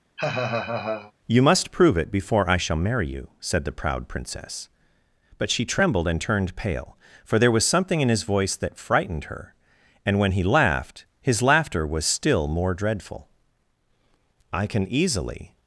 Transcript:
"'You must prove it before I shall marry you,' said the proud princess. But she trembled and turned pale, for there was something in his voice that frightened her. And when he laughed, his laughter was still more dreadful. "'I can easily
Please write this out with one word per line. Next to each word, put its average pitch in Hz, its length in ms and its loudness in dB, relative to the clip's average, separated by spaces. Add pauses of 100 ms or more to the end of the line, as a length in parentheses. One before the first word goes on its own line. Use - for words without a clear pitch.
(1300)
"'You 120 160 4
must 165 300 2
prove 156 240 4
it 80 160 -2
before 98 360 0
I 90 100 4
shall 85 180 -2
marry 95 320 0
you,' 65 200 -10 (120)
said 80 240 -2
the 71 80 -4
proud 65 360 -6
princess. - 600 -12 (720)
But 107 120 -2
she - 140 0
trembled 113 420 2
and 82 140 0
turned 98 360 -2
pale, - 420 -6 (260)
for 113 140 2
there 120 140 6
was 110 140 2
something 175 360 0
in 127 80 2
his 110 140 0
voice 98 320 0
that - 220 -6
frightened 95 460 -2
her. - 300 -16 (500)
And 101 140 2
when 101 140 4
he 95 120 2
laughed, 98 600 0 (160)
his 120 200 2
laughter 131 440 2
was 78 180 -2
still 95 440 0
more 87 260 0
dreadful. 101 540 -6 (1200)
"'I 95 140 -2
can 98 240 -2
easily 113 640 -2 (140)